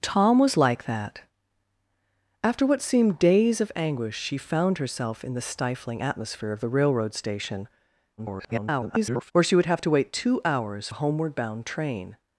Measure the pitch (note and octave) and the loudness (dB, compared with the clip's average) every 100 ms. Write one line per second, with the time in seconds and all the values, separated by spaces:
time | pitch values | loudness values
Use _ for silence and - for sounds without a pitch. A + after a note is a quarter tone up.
0 | - G3+ G3+ B3 C4+ E3+ C3 A#2+ - A2+ | -2 2 4 6 4 4 2 2 -4 -6
1 | G#2 - _ _ _ _ _ _ _ _ | -6 -12 _ _ _ _ _ _ _ _
2 | _ _ _ _ A3 B3 C4+ C4+ - B3 | _ _ _ _ -2 2 2 2 4 4
3 | A3+ E3 F3 G3 A3+ A3+ G#3 - D#3+ C3+ | 4 6 6 6 4 2 -2 -2 -2 -2
4 | A2+ - - C#3 - D#3+ F3+ F3 C3 - | -4 -6 -6 -6 -2 0 2 0 -4 -2
5 | A#2 A2+ - B2 - - B2+ B2+ - A#2 | -4 -4 -6 -6 -6 -4 -4 -4 -6 -4
6 | C3+ - A2 - G#2+ G#2+ A#2 C3+ C#3+ B2 | -4 -4 -8 -6 -6 -4 -2 2 2 2
7 | G#2+ - A2+ G2+ - G2+ G2 _ _ _ | -2 -4 -6 -6 -6 -8 -10 _ _ _
8 | _ - A2 F#2+ - A2+ G#2 C#3+ A#2 A3+ | _ -12 -10 -10 -6 -6 -2 -4 -2 -2
9 | G#3 B2 - F3 E3+ F3+ E3+ E3+ E3+ D3+ | -2 -4 0 2 4 4 4 0 2 2
10 | C3+ - B3 B3+ E3+ C#3 G#2+ G2+ - G#2+ | 2 -2 0 0 0 -2 -2 -6 -10 -4
11 | D3 D3+ D#3+ D3 A#2 A2 A2+ - D3+ A2 | -2 -2 -4 -4 -6 -6 -8 -6 -4 -6
12 | F2+ G#2+ _ | -8 -16 _